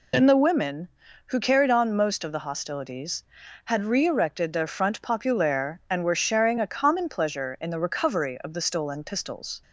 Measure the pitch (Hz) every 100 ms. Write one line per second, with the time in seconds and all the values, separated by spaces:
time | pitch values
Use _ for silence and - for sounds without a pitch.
0 | _ 127 262 269 294 339 143 143 180 _
1 | - - - 254 - 269 277 240 233 208
2 | 208 196 160 151 143 143 - 143 131 127
3 | 156 - _ - - - - 226 208 247
4 | 330 277 160 - 165 160 156 - 190 220
5 | - 220 254 233 156 135 139 170 _ 180
6 | 170 175 - 220 226 233 214 - 285 349
7 | 349 - 156 143 131 131 170 165 175 -
8 | 320 196 143 127 156 165 - 170 147 143
9 | 151 196 - 120 - - _